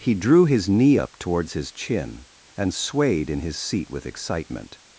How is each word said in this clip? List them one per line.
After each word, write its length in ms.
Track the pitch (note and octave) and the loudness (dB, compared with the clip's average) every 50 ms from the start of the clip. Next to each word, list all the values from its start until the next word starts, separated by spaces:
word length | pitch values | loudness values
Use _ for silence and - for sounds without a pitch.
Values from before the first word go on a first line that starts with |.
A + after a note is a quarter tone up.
He 140 | - B2+ A2+ | 2 0 0
drew 300 | F#2 E2 A#2 D#3 F3 F3+ | 0 4 6 6 6 6
his 220 | D3+ C#3 A2+ E2+ | 6 4 2 2
knee 300 | F#2 G2 G#2+ B2+ C#3+ C#3 | 2 4 4 6 6 6
up 220 | G#2+ C2 - - | 4 2 -2 -8
towards 340 | - - F2+ F2 E2+ E2+ D2+ | -10 -4 -2 0 0 -2 -2
his 220 | - E2 C#2+ - - | -6 -8 -8 -8 -10
chin 500 | - - - B2 G2 C#2 A1+ A1+ A#1 B1 _ _ _ _ - _ | -14 -6 -4 -4 -4 -4 -6 -10 -16 -18 _ _ _ _ -16 _
and 180 | - G2+ F#2 F2+ | -4 -4 -2 -2
swayed 560 | - - - - C#3+ D3 C3+ F#2+ D#2 D2 C#2+ | -4 -8 -4 -2 0 0 2 0 0 -2 -2
in 120 | D2+ C#2+ | -4 -4
his 160 | D2 E2 D2+ | -4 -6 -8
seat 320 | - - - - F#2+ D2+ - | -8 -6 -4 -4 -4 -4 -6
with 160 | C#2 C#2 B1 | -10 -10 -10
excitement. 760 | B1+ A1+ - - - E2 E2 D2 - B1+ G1+ G1+ G1+ - - _ _ _ | -10 -14 -12 -8 -6 -6 -6 -6 -8 -12 -12 -12 -16 -20 -20 _ _ _